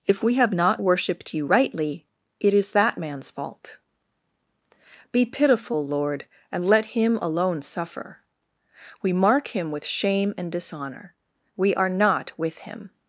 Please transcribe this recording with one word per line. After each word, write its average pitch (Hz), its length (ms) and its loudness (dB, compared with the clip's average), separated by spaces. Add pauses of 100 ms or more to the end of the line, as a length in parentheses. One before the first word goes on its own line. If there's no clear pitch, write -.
If 196 160 2
we 233 120 2
have 247 160 4
not 175 280 2
worshipped 180 540 0
you 151 120 -2
rightly, 165 600 0 (340)
it 202 140 2
is 202 180 2
that 208 260 2
man's 147 320 -8
fault. - 480 -12 (1300)
Be 247 140 4
pitiful, 233 600 2
Lord, 143 380 -2 (260)
and 180 140 -4
let 214 320 2
him 226 240 2
alone 170 420 0
suffer! - 600 -10 (800)
We 190 100 0
mark 208 360 4
him 170 240 -4
with 147 140 -6
shame 196 520 -2
and 175 120 -6
dishonor. 165 640 -10 (420)
We 196 180 2
are 185 160 0
not 185 480 0
with 160 220 -4
him." - 300 -14 (180)